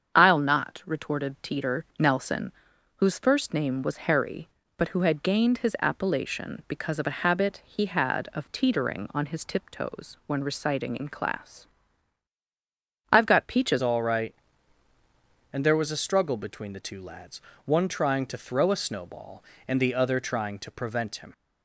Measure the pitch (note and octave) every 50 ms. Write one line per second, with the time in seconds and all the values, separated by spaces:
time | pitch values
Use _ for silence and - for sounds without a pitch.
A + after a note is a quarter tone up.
0 | _ _ _ E3 E3+ F#3+ F3+ D3 C#3+ C#3 D3 C3+ - - _ - - - D#3 D3+
1 | - - D3 C#3+ C#3 C#3 C3+ _ - - D3+ C#3+ C3+ C3 B2 D3 - _ _ -
2 | D#3+ C#3+ C3 C3 - - - - - - _ _ _ _ _ _ _ _ _ _
3 | F#3+ G3 - - - B3+ C#4 C#4+ - - - D3+ D3+ C3+ B2+ C3 C3 D3 - -
4 | - - D#3+ C#3 - - - - D#3+ _ _ _ _ _ _ - E3 - - F#3
5 | F3+ E3+ D#3+ D3 - F3+ G3 G#3+ A#3 A#3+ B3 - - A3+ - - - D3 C#3+ _
6 | G3 G3 E3 C3+ - - - - - - - - - _ D3+ _ - - D#3 D3+
7 | D3 D#3 D3+ - - F3 F3 F3 G3 G3+ - - _ _ - - G#3 F#3 F3 F3
8 | C3+ B2+ - - - - - D#3 C#3+ _ - - - C4 A3 D3+ B2 - - -
9 | G2+ - - D3 D3 C#3+ E3 D#3 - - - F#3+ _ - - - - - - -
10 | - - - _ _ - D3 C#3 C#3 C#3 C#3 - - D3+ C#3+ C3+ - B2+ A#2+ -
11 | C#3+ D3 - - - - - - - - - - - _ _ _ _ _ _ _
12 | _ _ _ _ _ _ _ _ _ _ _ _ _ _ _ _ _ _ _ _
13 | _ _ - A3+ A3 - G3+ E3+ - - - B3 B3+ - D3+ B2 C3 A#2+ A#2+ A#2
14 | A#2 A2+ A2+ A2+ A2+ A2 _ _ _ _ _ _ _ _ _ _ _ _ _ _
15 | _ _ _ _ _ _ _ _ _ _ - C3+ C#3 D#3 D#3 D#3 D#3 D3 D#3 D3
16 | - - G3 F#3+ F#3 D3 B2+ G#2+ G2+ G#2+ - - G#2+ G2+ G2 G2 - - G2+ G2
17 | F#2 F2 F2 F2 F2+ D#2 - - _ - - - _ - D3 E3 F#3 F#3 - -
18 | D#3+ C#3 C3+ C3+ C3 B2+ - A#2+ - - B2 B2+ D#3 F#3 G3+ - - - A2 F#2+
19 | F2 - - - G2+ - F#2+ - _ - - - - - C3 C3 B2+ B2 A#2+ B2+
20 | C3 B2 C3 B2+ - - - A#2 G#2+ G#2 G2+ G2 - A2 _ - B2+ A2+ A2 A#2+
21 | A#2 G#2 - - - A2 - _ _ _ _ _